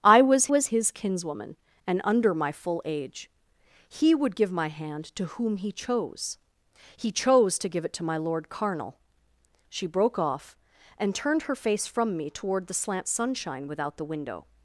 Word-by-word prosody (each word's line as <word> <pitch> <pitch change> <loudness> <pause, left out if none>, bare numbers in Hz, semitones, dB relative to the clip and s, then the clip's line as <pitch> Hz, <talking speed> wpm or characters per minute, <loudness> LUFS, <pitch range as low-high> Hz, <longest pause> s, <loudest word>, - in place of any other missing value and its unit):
I 215 +5 +12
was 265 -1 +6
was 285 -1 +4
his 225 -1 +3
kinswoman, 180 -7 -5 0.3
and 180 0 +1
under 220 -2 +4
my 150 -2 -1
full 170 +3 -5
age; 150 -4 -7 0.6
he 315 +1 +5
would 290 -5 +1
give 215 -4 +2
my 165 -3 -1
hand 155 0 -9
to 195 - -4
whom 220 +5 -3
he 205 +1 -5
chose. 245 +3 -3 0.6
He 230 - -4
chose 230 -3 +5
to 200 - -4
give 175 -1 -3
it - - -10
to 170 - -5
my 160 -1 -1
Lord 160 0 -3
Carnal." 200 -8 -4 0.7
She 190 - -4
broke 195 +7 +1
off, - - -3 0.4
and 200 -2 0
turned 300 +6 0
her 275 - -1
face 220 -4 0
from 225 -7 -1
me 150 -2 -5
toward 190 +4 -4
the 190 - -9
slant 185 0 -2
sunshine 235 - -2
without 145 0 -6
the 155 - -6
window. 150 -4 -8
190 Hz, 180 wpm, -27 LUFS, 160-230 Hz, 0.7 s, I